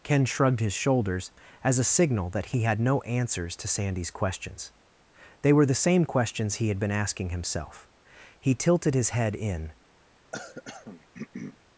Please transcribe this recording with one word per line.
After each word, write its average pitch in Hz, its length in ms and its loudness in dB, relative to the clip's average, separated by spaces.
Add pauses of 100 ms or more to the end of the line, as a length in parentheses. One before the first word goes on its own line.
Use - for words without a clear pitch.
Ken 139 220 4
shrugged 131 340 2
his 107 140 0
shoulders 101 580 0 (320)
as 131 160 2
a 127 40 0
signal 120 480 2
that 101 160 -4
he 120 160 0
had 110 160 0
no 131 220 2
answers 117 560 -4
to - 100 -10
Sandy's 95 440 -2
questions. - 600 -6 (720)
They 143 120 6
were 147 120 8
the 131 100 2
same 175 300 4
questions 113 500 -2
he 113 140 0
had 98 100 -2
been 104 120 0
asking 101 380 -2
himself. 82 600 -6 (500)
He 135 160 2
tilted 165 400 2
his 127 140 2
head 110 260 0
in 82 380 -4 (2000)